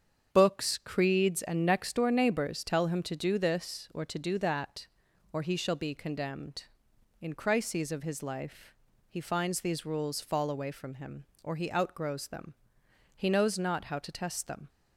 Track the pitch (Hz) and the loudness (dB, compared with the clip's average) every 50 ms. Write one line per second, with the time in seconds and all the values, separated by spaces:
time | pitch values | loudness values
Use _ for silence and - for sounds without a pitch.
0 | _ _ _ _ _ _ _ 190 190 196 196 - - - - - _ - - - | _ _ _ _ _ _ _ 10 10 10 6 0 -2 -2 -2 -4 _ -4 2 4
1 | 185 190 190 190 190 196 170 - - - 170 165 170 175 185 202 - - - - | 4 6 6 6 4 4 2 0 -4 -2 0 2 4 4 4 2 0 -4 0 0
2 | 240 240 240 247 254 247 175 156 143 - - - - - 170 165 175 170 175 180 | 2 4 4 4 4 4 2 2 -2 -2 -4 -6 -4 0 2 2 2 2 0 -2
3 | 170 - 165 151 - 180 202 208 185 165 165 175 - - - - - - - 160 | -2 -4 -6 -2 0 0 2 2 2 2 2 0 -4 -8 -10 -12 -12 -12 -8 -8
4 | 156 - - 156 147 170 190 202 196 175 151 143 139 - _ - - _ _ _ | -8 -6 -8 -6 -2 -2 -2 0 0 0 0 -2 -4 -8 _ -16 -16 _ _ _
5 | _ _ _ _ _ _ - 156 156 180 180 170 - - 156 143 160 151 139 - | _ _ _ _ _ _ -6 -4 0 0 -2 0 0 -2 -2 -2 -2 -6 -6 -4
6 | - 160 147 143 143 139 139 147 147 151 143 - - - _ _ _ _ _ _ | -6 -6 -4 -2 -4 -4 -4 -8 -10 -10 -12 -14 -16 -16 _ _ _ _ _ _
7 | _ _ _ _ - 165 151 - - 208 214 240 226 - - 170 156 143 165 143 | _ _ _ _ -10 -8 -8 -2 2 2 2 2 2 -2 -4 -4 -2 -2 -4 -4
8 | 143 165 147 - - 139 131 131 143 147 - - - - _ _ _ _ _ _ | -4 -6 -6 -4 -6 -6 -4 -6 -6 -10 -10 -16 -20 -20 _ _ _ _ _ _
9 | _ _ - 175 160 - 185 175 175 180 180 - - 180 165 156 - 156 156 156 | _ _ -10 -10 -4 -2 0 0 0 0 -2 -2 -2 -2 -2 -2 -4 -4 -2 -2
10 | 151 147 147 - - - 160 151 147 147 143 139 139 139 143 - - 131 135 131 | -2 -2 -4 -6 -4 0 0 0 2 0 -2 -4 -4 -6 -6 -8 -12 -12 -10 -10
11 | 139 135 139 143 139 _ _ _ - - 160 156 175 - - - - - - - | -12 -12 -12 -14 -16 _ _ _ -6 -6 -4 -2 -2 -2 0 0 0 0 -2 -4
12 | 160 147 143 139 - - - - - - - _ _ _ _ _ _ _ _ _ | -4 -4 -4 -4 -6 -8 -10 -12 -12 -14 -18 _ _ _ _ _ _ _ _ _
13 | _ _ _ - - 190 190 202 208 220 190 185 180 180 175 156 - - 151 143 | _ _ _ -2 2 4 6 6 4 4 2 0 0 0 0 -2 -2 -4 -6 -6
14 | - - - - 180 175 - - - - - - - - _ _ _ _ _ | -6 -8 -8 -6 -6 -4 -4 -6 -6 -8 -10 -10 -12 -20 _ _ _ _ _